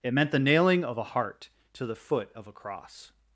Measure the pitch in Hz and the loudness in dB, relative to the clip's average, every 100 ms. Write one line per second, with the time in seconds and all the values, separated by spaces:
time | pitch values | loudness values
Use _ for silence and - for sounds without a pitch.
0 | 127 135 151 139 139 156 185 180 139 117 | 0 0 2 2 4 4 4 2 0 -6
1 | 107 123 107 - - _ _ - 123 110 | -4 -4 -4 -8 -20 _ _ -10 -8 -8
2 | - 135 98 113 107 101 104 95 - - | -4 -4 -4 -16 -20 -16 -12 -12 -14 -20
3 | - _ _ | -20 _ _